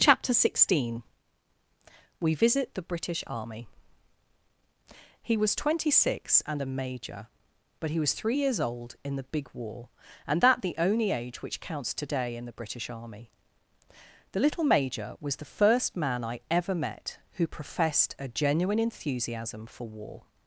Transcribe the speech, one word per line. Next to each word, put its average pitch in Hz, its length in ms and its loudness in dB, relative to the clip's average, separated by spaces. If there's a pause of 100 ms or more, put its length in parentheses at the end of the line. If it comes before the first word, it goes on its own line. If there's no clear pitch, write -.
CHAPTER 262 300 4
sixteen - 680 4 (1160)
WE 160 140 2
VISIT 233 400 2
THE - 80 -4
BRITISH 170 460 -4
ARMY 113 400 -8 (1500)
He 226 160 0
was 214 160 2
twenty 311 380 0
six - 560 2
and 147 120 -4
a 139 60 -2
major, 127 600 -6 (520)
but 156 120 -4
he 160 100 0
was 147 140 0
three 240 240 -2
years 269 240 0
old 120 340 -4 (100)
in 139 120 -2
the 135 80 -4
big 147 300 -4
war, 117 340 -8 (360)
and 160 160 2
that 247 220 6
the 185 160 -2
only 208 320 2
age 123 320 -4
which - 180 -8
counts - 340 -6
today 127 420 -2
in 120 100 -6
the 120 60 -10
British - 380 -8
army. 117 400 -10 (1040)
The 190 60 2
little 302 220 4
major 135 580 2
was 143 180 -4
the - 140 -12
first 226 440 4
man 127 280 0
I 117 240 -4
ever 180 280 2
met 123 420 -4 (200)
who 165 100 2
professed - 720 -2
a 139 80 -6
genuine 165 500 2
enthusiasm 117 880 -4
for 117 220 -10
war. 110 400 -12 (180)